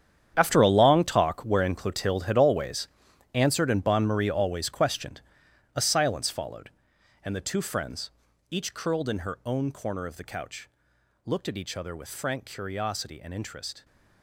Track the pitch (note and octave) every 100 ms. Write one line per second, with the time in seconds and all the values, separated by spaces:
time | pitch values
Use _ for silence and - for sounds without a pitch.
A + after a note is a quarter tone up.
0 | _ _ _ - E3 E3 G2+ G2+ B2+ D#3
1 | E3+ A2+ E2 - A2+ G2+ F#2 F2 G2+ -
2 | G2 F#2 F2+ A2 C#3+ F#2 C2+ - - _
3 | _ _ _ B2+ C#3 - D3+ G2+ G2+ G#2+
4 | G#2+ G#2+ G#2 E2+ F#2+ F2 - - D3 -
5 | - - _ _ _ _ _ - - D#3+
6 | D3+ E2 - - C2+ A1 - _ _ _
7 | _ _ G2 G2 - G3 - G#2 C#2 B1+
8 | - _ _ _ _ F3+ - - E3+ D#3+
9 | C3 G#2 F#2 - A#2+ C3 C#3 C#3 G#2+ F#2+
10 | F2 D#2+ F2+ F#2 - - - _ _ _
11 | _ _ - E3+ - G2 F#2 - F2 E2
12 | C#2+ - C#3+ C3+ - - G2 F#2+ G#2+ G2
13 | - D#2 F2 F#2+ A2 - - - _ _
14 | _ _